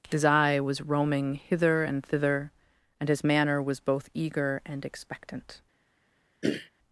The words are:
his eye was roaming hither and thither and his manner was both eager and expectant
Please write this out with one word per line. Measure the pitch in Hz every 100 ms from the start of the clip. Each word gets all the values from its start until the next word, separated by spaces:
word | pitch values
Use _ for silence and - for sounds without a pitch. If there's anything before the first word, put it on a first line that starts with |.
| -
his | 156
eye | 147 151 147 143
was | 139 139
roaming | 147 147 147 139 139
hither | 143 - 170 170 160
and | 156 139
thither | - 147 143 139 143 _ _ _ _ _
and | 147
his | 143
manner | 147 147 147 143
was | 139 135
both | - 139 -
eager | - 156 156 139 135
and | - 139
expectant | - - - - - 127 - - _ _ _ _ _ _ _ _ 139 - - _ _